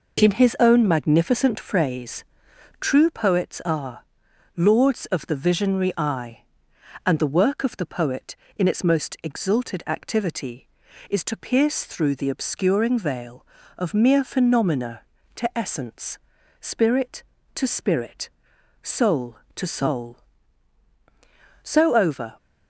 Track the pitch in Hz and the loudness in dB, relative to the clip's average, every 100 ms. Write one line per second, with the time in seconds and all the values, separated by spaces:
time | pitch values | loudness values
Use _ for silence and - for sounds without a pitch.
0 | _ - 214 196 254 - 233 240 214 160 | _ 2 2 6 2 6 4 6 4 2
1 | 156 156 165 247 262 226 - 190 139 127 | 4 2 2 0 0 -2 -2 0 0 -4
2 | 123 - - _ _ _ - _ - 277 | -10 -14 -18 _ _ _ -20 _ 2 4
3 | 330 - 208 180 - - 160 156 135 117 | 4 2 0 2 -2 -8 -4 -4 -4 -12
4 | _ _ _ _ _ - 180 220 269 254 | _ _ _ _ _ 0 4 6 4 0
5 | - 180 - 139 160 175 196 190 185 - | -4 -4 -2 -2 0 0 0 0 -2 -2
6 | 151 131 120 113 _ _ _ _ - - | -4 -4 -8 -14 _ _ _ _ -20 -4
7 | - - 147 151 233 277 254 - 175 - | 0 0 2 2 2 0 -6 -4 -8 -2
8 | 151 127 - - _ - 185 - 175 165 | -2 -4 -10 -20 _ -2 0 2 0 0
9 | - - 160 - 185 226 240 180 - 160 | -2 -10 -12 -8 -2 -2 -2 -8 -6 -8
10 | - 220 202 - 131 120 _ _ _ - | -4 -4 -4 -6 -10 -12 _ _ _ -20
11 | - 202 - 208 - 254 294 - - - | -4 -4 -4 -10 0 2 2 -2 -10 -2
12 | 147 139 135 131 - - 185 196 233 247 | -2 0 -4 -4 -10 -2 0 0 0 0
13 | 175 127 120 120 _ _ - - 175 208 | -2 -4 -10 -18 _ _ -20 -8 -4 2
14 | 240 277 262 269 247 240 196 139 120 113 | 4 4 2 0 2 4 2 0 -4 -10
15 | _ _ _ - - 233 208 - 123 - | _ _ _ -8 -6 -4 -6 -8 -10 -12
16 | - - _ _ _ _ - - 226 254 | -14 -16 _ _ _ _ -16 0 2 2
17 | 254 - _ _ _ - 254 - - 147 | -2 -10 _ _ _ -6 -4 -2 -2 -2
18 | 120 - - _ _ _ _ _ - - | -2 -14 -16 _ _ _ _ _ -14 0
19 | 233 147 123 120 _ - 180 - 139 127 | 2 2 -4 -14 _ -8 -8 -2 -2 -2
20 | 120 120 _ _ _ _ _ _ _ _ | -8 -18 _ _ _ _ _ _ _ _
21 | _ _ _ _ _ _ - 302 330 233 | _ _ _ _ _ _ -2 2 4 4
22 | 180 135 113 - _ _ | 2 -2 -10 -12 _ _